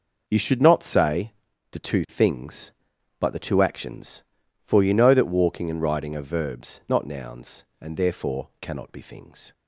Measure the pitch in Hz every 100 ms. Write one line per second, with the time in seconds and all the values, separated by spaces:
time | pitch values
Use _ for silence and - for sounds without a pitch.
0 | _ _ _ 107 - 123 151 170 - 101
1 | 78 78 110 _ _ _ _ - - 101
2 | 78 - 107 65 69 - - _ _ _
3 | _ _ 78 - - 95 95 - 62 55
4 | - - _ _ _ _ _ 104 98 104
5 | 123 131 78 90 87 - 85 82 78 76
6 | 73 76 69 82 76 62 - - - 131
7 | - 71 60 - - - _ _ 78 80
8 | 90 - 73 67 67 _ - 71 - -
9 | - 55 50 - - _